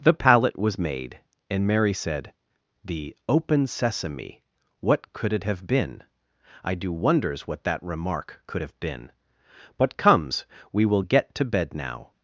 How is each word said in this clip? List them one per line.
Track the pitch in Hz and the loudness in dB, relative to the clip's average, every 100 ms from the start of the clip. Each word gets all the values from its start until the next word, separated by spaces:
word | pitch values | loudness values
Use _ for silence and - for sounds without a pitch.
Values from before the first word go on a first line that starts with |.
The | 143 | 4
pallet | 160 131 123 120 - | 4 6 6 4 0
was | 107 95 | -2 0
made, | 82 67 64 - _ _ _ | -4 -4 -8 -12 _ _ _
and | 98 98 | -2 2
Mary | 107 107 | 2 2
said: | 98 85 73 64 _ _ _ _ _ | 0 -4 -4 -6 _ _ _ _ _
"The | 92 80 73 - - | -8 -6 -6 -10 0
open | 147 - 151 135 | 0 2 0 0
sesame | - 120 - 85 69 50 - _ _ _ _ | -2 -2 -2 -8 -8 -10 -16 _ _ _ _
what | 98 151 - | 0 0 -2
could | - 107 | -6 -2
it | 104 | -2
have | 95 92 90 | -2 -4 -2
been? | 131 76 55 - _ _ _ _ - | -2 -2 -8 -20 _ _ _ _ -10
I | - 92 | -6 -4
do | 92 | -4
wonders | 82 110 165 92 71 - | -2 2 2 0 -6 -8
what | 76 | -6
that | - 82 | -4 -4
remark | 90 80 90 80 - - - | -6 -6 -4 -4 -8 -20 -10
could | 92 | -8
have | 78 _ | -8 _
been. | 82 64 62 _ _ _ _ - - _ | -8 -8 -14 _ _ _ _ -20 -20 _
But | 131 - | -2 2
comes; | 202 127 73 - - - - | 4 4 2 -8 -12 -20 -4
we | 104 | 2
will | 107 101 | 4 2
get | 92 135 - | 4 2 0
to | - | -6
bed | 131 104 82 | -2 -2 -2
now." | 78 65 60 - _ | -6 -8 -10 -16 _